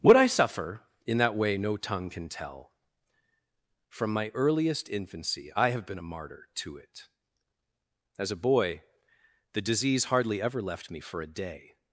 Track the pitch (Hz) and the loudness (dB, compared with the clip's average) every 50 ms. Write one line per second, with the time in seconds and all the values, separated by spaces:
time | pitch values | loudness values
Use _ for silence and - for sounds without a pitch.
0 | - 156 226 262 262 240 - - 139 110 - - 82 80 101 - _ _ _ _ | 12 10 10 10 8 6 4 2 2 2 2 -6 -6 -6 -8 -12 _ _ _ _
1 | _ - 113 117 120 117 104 107 107 104 101 98 101 107 104 101 - - 104 92 | _ -2 2 4 4 4 4 2 2 2 2 0 0 -2 -2 -4 -4 -4 -4 -4
2 | 92 87 - 90 85 78 - - 80 71 69 67 65 _ _ _ _ _ _ _ | -4 -6 -8 -8 -10 -10 -10 -10 -10 -10 -12 -14 -18 _ _ _ _ _ _ _
3 | _ _ _ _ _ _ _ _ _ _ _ _ _ _ _ _ _ _ - - | _ _ _ _ _ _ _ _ _ _ _ _ _ _ _ _ _ _ -6 -4
4 | 117 107 107 107 107 107 - 131 131 147 156 156 160 160 151 - - - - 104 | -2 -2 0 -2 -4 -4 -2 0 2 2 2 2 0 0 -2 -4 -6 -6 -6 -6
5 | 95 87 - 82 80 - - - 69 73 - 101 120 123 120 120 92 - 98 90 | -6 -8 -10 -8 -8 -8 -8 -8 -10 -6 0 2 2 2 2 -2 -6 -8 -10 -10
6 | 85 85 82 82 78 71 71 73 - _ _ - - 78 71 69 - _ _ - | -10 -10 -10 -12 -12 -14 -16 -18 -20 _ _ -12 -12 -10 -14 -14 -18 _ _ -20
7 | - _ _ _ _ _ _ _ _ _ _ _ _ _ _ _ _ _ _ _ | -20 _ _ _ _ _ _ _ _ _ _ _ _ _ _ _ _ _ _ _
8 | _ _ _ - 101 95 104 85 98 127 135 123 101 87 80 78 _ _ _ _ | _ _ _ -8 -6 -6 -4 -2 2 2 4 4 2 0 -2 -6 _ _ _ _
9 | _ _ _ _ _ _ _ _ _ _ - 107 98 110 117 110 123 135 135 127 | _ _ _ _ _ _ _ _ _ _ -6 -4 -2 0 0 0 2 0 0 0
10 | - - 127 127 120 113 104 95 104 123 131 123 101 92 85 - - - 90 76 | 0 2 2 2 2 0 -2 -2 -2 -4 -4 -4 -6 -6 -8 -8 -10 -12 -12 -12
11 | 73 - - 85 80 78 78 104 98 90 80 71 - - _ _ _ _ | -10 -8 -8 -8 -8 -8 -8 -10 -8 -8 -10 -14 -18 -20 _ _ _ _